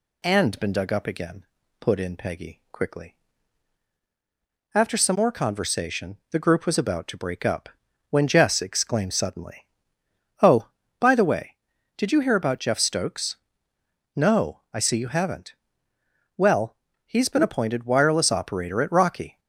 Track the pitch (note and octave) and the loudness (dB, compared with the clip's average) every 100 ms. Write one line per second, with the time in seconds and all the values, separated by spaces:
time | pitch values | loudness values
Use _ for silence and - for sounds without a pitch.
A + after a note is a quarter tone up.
0 | _ _ E3+ G3 D3 - G#2 G2 F#2+ G#2 | _ _ 0 2 2 0 -2 -2 -2 -2
1 | - F#2 E2+ F#2+ _ _ _ _ - F#2+ | -4 -8 -12 -12 _ _ _ _ -2 0
2 | F2+ F2+ G2 E2+ E2 - _ - - E2+ | -2 -8 -10 -10 -14 -16 _ -8 -8 -8
3 | E2 _ _ _ _ _ _ _ _ _ | -18 _ _ _ _ _ _ _ _ _
4 | _ _ _ _ _ _ _ G#3 A3+ A3 | _ _ _ _ _ _ _ 0 0 0
5 | - F#3+ A#3 - A#2+ G2+ F2+ - E2+ - | 0 0 -2 -2 -4 -2 -4 -4 -6 -8
6 | E2+ G2+ _ E3 E3 D#3+ - E3 A2+ E2+ | -10 -16 _ -2 2 2 2 -2 -2 -4
7 | - - F2+ F2 A#2 E2 - _ _ _ | -8 -10 -8 -2 -2 -2 -8 _ _ _
8 | _ D3 C#3+ E3+ C3 - F#2 - - A2+ | _ 0 4 4 4 2 -4 -6 -2 -2
9 | F#2 - F#2+ F2+ F2 - _ _ _ _ | -2 -4 -4 -6 -16 -18 _ _ _ _
10 | _ _ _ _ G3 A#2+ - _ _ _ | _ _ _ _ 6 6 2 _ _ _
11 | B3 B3+ F3+ F#2 - _ _ _ _ - | 2 4 2 0 -6 _ _ _ _ -8
12 | G#3 D4+ C4+ G#3 C#3+ B2+ - G#2+ - F#2+ | 0 0 2 0 0 -2 -2 -2 -2 -2
13 | G2 - - - _ _ _ _ _ _ | -6 -6 -10 -10 _ _ _ _ _ _
14 | _ - E3 A3 D#2+ - _ A2 - A2+ | _ 0 2 2 0 -8 _ -4 -2 -2
15 | B2 D#3+ F3+ G2 - _ _ _ _ _ | -2 -4 -4 -8 -12 _ _ _ _ _
16 | _ _ _ - G3 B2 A2 _ _ _ | _ _ _ 0 2 2 -2 _ _ _
17 | _ A3+ B3+ C#4+ D#4 - A2+ A#2+ A#2+ B2+ | _ -2 0 0 0 0 -2 -2 2 4
18 | D3+ D#3+ - F#2 F2+ F#2+ F2 G2+ D3 E3+ | 4 4 0 0 -2 -6 -4 -4 0 2
19 | F3+ - D2+ _ | 2 -2 -14 _